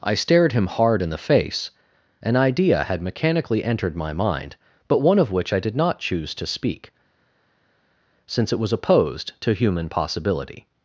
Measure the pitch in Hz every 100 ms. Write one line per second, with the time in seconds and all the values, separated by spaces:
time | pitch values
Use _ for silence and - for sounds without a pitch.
0 | 98 107 - 170 170 117 92 - 117 110
1 | 85 80 - 139 - - - _ _ _
2 | _ _ 110 127 135 127 185 87 73 90
3 | 90 - 160 165 - 110 - 117 92 80
4 | 78 78 104 71 69 - _ _ _ 135
5 | 147 202 127 92 - 98 107 117 170 -
6 | - 90 76 - 87 - 120 82 - _
7 | _ _ _ _ _ _ _ _ _ _
8 | _ _ _ - 107 92 107 113 - 175
9 | 76 65 - _ - 98 113 87 82 -
10 | 78 - 87 80 65 - _ _